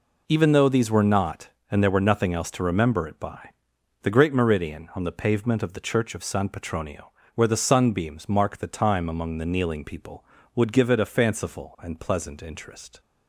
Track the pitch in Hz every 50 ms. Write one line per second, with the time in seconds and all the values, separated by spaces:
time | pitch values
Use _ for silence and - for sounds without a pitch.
0 | _ _ _ _ _ - 160 156 160 151 147 143 139 135 131 131 120 107 110 107
1 | 104 104 104 101 92 80 76 - - - _ _ _ _ 107 101 101 98 92 95
2 | 98 104 104 - 104 90 87 85 87 - - - 92 87 87 98 113 123 113 90
3 | 80 78 - _ - 78 76 - - - _ _ _ _ _ _ _ _ _ _
4 | - 101 98 123 151 160 135 127 120 113 107 95 85 78 76 76 80 - - 95
5 | 90 87 - - - 107 107 104 104 120 117 107 110 85 92 - - - - 113
6 | 113 - - 107 - - - 98 98 98 - - - - - 82 80 95 - -
7 | - - _ _ _ _ _ - 117 107 113 107 - - 139 131 127 120 101 95
8 | 82 78 76 80 - - 101 101 101 98 - - - 92 - - 110 107 101 90
9 | 85 82 82 82 82 82 80 80 80 85 90 92 90 82 80 76 73 - - 80
10 | _ - - - _ _ _ _ _ _ _ 120 120 113 104 131 123 117 127 110
11 | 101 - - - 120 110 101 - - 82 - - 71 - - - - 90 76 -
12 | - - 98 87 - 76 71 71 80 80 78 - - - - - - - - -
13 | _ _ _ _ _